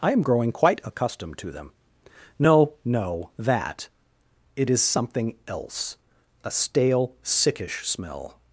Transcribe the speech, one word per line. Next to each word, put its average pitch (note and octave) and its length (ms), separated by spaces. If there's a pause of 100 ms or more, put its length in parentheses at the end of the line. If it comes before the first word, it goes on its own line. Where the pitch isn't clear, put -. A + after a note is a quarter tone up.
"I F#3+ 100
am B3 120
growing A#2+ 280
quite E3 320
accustomed G2+ 560
to F2 120
them." D2 220 (680)
"No, D#3 340 (100)
no; F#2+ 540
that. A2 520 (640)
It C3+ 140
is B2 120
something A#2 560 (100)
else. - 500 (480)
A G#2+ 60
stale, B2+ 720
sickish - 680
smell." C#2+ 520 (140)